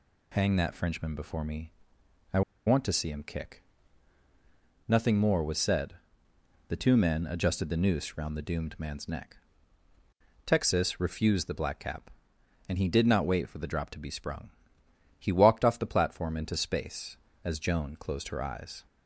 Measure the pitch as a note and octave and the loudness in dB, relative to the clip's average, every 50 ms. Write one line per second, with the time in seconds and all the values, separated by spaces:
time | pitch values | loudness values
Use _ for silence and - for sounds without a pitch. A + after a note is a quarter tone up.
0 | _ _ _ _ _ _ - G#2 G2 G2+ G2 F#2 E2+ - - - - F2 E2 - | _ _ _ _ _ _ 0 2 2 4 4 2 2 0 -2 -4 -4 -4 -2 -4
1 | - D#2+ D#2 D2 D2 - - D#2+ D#2 D#2 D#2 D#2 D#2+ - _ _ - _ _ _ | -6 -6 -6 -6 -8 -6 -6 -6 -4 -4 -6 -8 -10 -12 _ _ -20 _ _ _
2 | _ _ _ _ _ _ - F#3+ - _ _ _ _ - B2+ C#3 - - F2+ - | _ _ _ _ _ _ 0 0 0 _ _ _ _ 2 2 2 2 -2 -4 -2
3 | - E2 D2 D2 D2 - - - D2+ - - - _ _ _ _ _ _ _ _ | -4 -6 -6 -8 -10 -8 -8 -10 -10 -10 -16 -20 _ _ _ _ _ _ _ _
4 | _ _ _ _ _ _ _ _ _ _ _ _ _ _ _ _ _ - A2+ A2+ | _ _ _ _ _ _ _ _ _ _ _ _ _ _ _ _ _ 2 2 4
5 | A2+ A#2+ G#2+ G#2 G#2+ G#2+ G2+ E2+ D#2 D2+ D2+ - - - F#2 D2+ C#2+ - - - | 4 4 4 4 4 4 2 2 0 0 -2 -2 0 0 0 0 0 -6 -12 -20
6 | _ _ _ _ _ _ _ _ _ _ _ _ _ _ E2+ - - B2+ B2+ A#2+ | _ _ _ _ _ _ _ _ _ _ _ _ _ _ -6 2 4 6 6 6
7 | F#2+ E2 D#2 D#2+ E2+ C#2+ D#2+ E2+ - E2+ - - F#2 D2+ E2+ E2 F#2 G2 F2 C#2+ | 6 4 2 0 -2 -4 -4 0 0 0 0 0 -4 -2 0 2 2 2 2 0
8 | - - - - D2+ D2+ D2+ D2 D2 - E2+ E2 D#2+ D#2 - - D#2+ D2+ D2 C#2+ | -4 -6 -8 -6 -6 -4 -6 -6 -4 -4 -4 -4 -4 -6 -6 -8 -8 -8 -6 -8
9 | - - E2 C#2 - _ - - _ _ _ _ _ _ _ _ _ _ _ _ | -8 -8 -8 -8 -8 _ -20 -20 _ _ _ _ _ _ _ _ _ _ _ _
10 | _ _ _ _ _ _ _ _ _ - D#3+ D#3+ - - - F2+ F2+ - - - | _ _ _ _ _ _ _ _ _ 0 0 2 2 0 0 0 0 0 -2 -2
11 | F2+ F2+ - - A2 A2 G#2 F2+ - - D#2 D2+ D#2 C#2+ C#2+ - - C2+ - - | -4 -4 -2 2 2 2 2 2 -2 -4 -6 -4 -4 -4 -4 -6 -8 -10 -10 -10
12 | _ - - - _ _ _ _ _ _ _ _ _ - F#2 F2+ G2 F2 F2 A2+ | _ -18 -20 -20 _ _ _ _ _ _ _ _ _ -4 -2 0 0 4 4 4
13 | A2+ A#2+ A2+ G2+ D2+ F2 F#2 F2+ C#2+ - - D#2+ D2+ D#2 D#2+ D2+ D2 - - D2+ | 6 6 4 4 4 2 0 0 0 -4 -8 -10 -6 -4 -4 -4 -4 -6 -10 -12
14 | C#2+ C#2+ - - - D2+ C#2+ C#2+ - - - _ _ _ _ _ _ _ _ _ | -10 -10 -10 -8 -8 -8 -8 -8 -14 -18 -20 _ _ _ _ _ _ _ _ _
15 | _ _ _ _ - - F2+ F2+ G2+ A2 A2 - - A#2+ - - A2 - - G2+ | _ _ _ _ -4 0 6 8 8 8 8 6 2 2 2 0 -8 -2 2 0
16 | E2+ - - - F2 D#2+ D#2+ D#2 E2+ - E2+ D#2 - - - D2 - - - - | 0 0 -2 -6 -6 -4 -4 -4 -4 -4 -4 -6 -4 -4 -4 -4 -4 -6 -14 -14
17 | - - - _ _ _ _ _ - F2+ D#2+ D2+ - F#2 E2+ E2 D2+ C#2 D2 - | -14 -14 -16 _ _ _ _ _ -6 -6 -6 -4 -2 -2 0 0 -2 -4 -10 -10
18 | - - C#2+ C#2+ - - - C2+ C2+ C#2 A1+ - - - - - _ _ _ _ | -6 -6 -6 -6 -6 -8 -6 -6 -6 -6 -6 -8 -12 -14 -16 -18 _ _ _ _
19 | _ | _